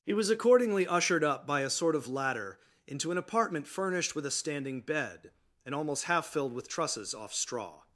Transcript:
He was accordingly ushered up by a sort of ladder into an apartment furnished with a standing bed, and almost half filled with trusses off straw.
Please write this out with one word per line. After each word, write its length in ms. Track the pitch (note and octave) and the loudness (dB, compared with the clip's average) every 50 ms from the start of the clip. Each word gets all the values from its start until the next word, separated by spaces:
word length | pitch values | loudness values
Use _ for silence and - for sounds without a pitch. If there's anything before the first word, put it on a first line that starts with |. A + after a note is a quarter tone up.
| _ | _
He 100 | - G3+ | 0 0
was 160 | G#3 G#3+ G3 | 0 4 2
accordingly 580 | A3 A3 - A#3+ B3 B3 B3 A3 G3+ G3 F3+ | 2 4 8 8 8 8 8 4 2 2 2
ushered 360 | - F3 F3 E3+ - F3 D#3+ D3+ | 4 2 2 4 4 4 4 4
up 220 | D3 C3+ - - | 2 2 0 -2
by 160 | - C#3+ C#3 | 0 0 2
a 80 | C3+ C3+ | 2 0
sort 260 | - - E3+ E3 D#3 | 0 2 2 2 2
of 120 | D3 A#2+ | 2 -2
ladder 520 | A#2+ C3 C3+ C3+ C3+ B2+ A2+ G2+ G2 - _ _ _ _ _ _ | -2 -4 -2 0 0 -2 -2 -6 -8 -12 _ _ _ _ _ _
into 240 | - C#3+ C#3+ - D#3+ | -12 -8 -6 -4 -2
an 60 | F3 | -2
apartment 500 | F3+ F3 - G#3+ A3+ A3+ - F3+ D3+ C#3+ | -2 -4 0 2 2 2 2 0 -6 -6
furnished 480 | - - - F#3+ F#3 F3+ F3+ D#3+ - - | -6 -6 -4 -2 0 0 0 -2 -2 -4
with 100 | D#3 C#3+ | -4 -4
a 60 | C#3 | -2
standing 500 | - - - D#3 D3 C#3+ C3+ C#3 C3+ B2+ | -4 -4 -4 -4 -4 -4 -6 -6 -6 -8
bed, 500 | A2 - D3+ D3+ C3+ G#2 F2 D#2+ - - _ _ _ _ _ _ _ | -4 -4 -2 -2 -2 -4 -8 -14 -18 -20 _ _ _ _ _ _ _
and 100 | B2+ C#3 | -6 -4
almost 300 | D3 D#3 D3+ C#3+ - - | -4 -2 -2 -2 -4 0
half 200 | E3+ F3 E3+ D#3 | 0 0 0 0
filled 280 | - - D#3 C#3 C3 A#2+ | 0 -2 -2 -2 -2 -4
with 140 | B2+ - | -8 -10
trusses 460 | - - - D#3+ D3 - A#2 G2+ - - | -6 -4 -4 -2 -2 -2 -6 -6 -8 -10
off 200 | A2 G#2+ G2+ - | -10 -10 -6 -4
straw. 500 | - - - B2+ A#2+ G2+ F2 D2+ D2+ - _ _ | -4 -4 -4 -4 -6 -8 -8 -12 -18 -20 _ _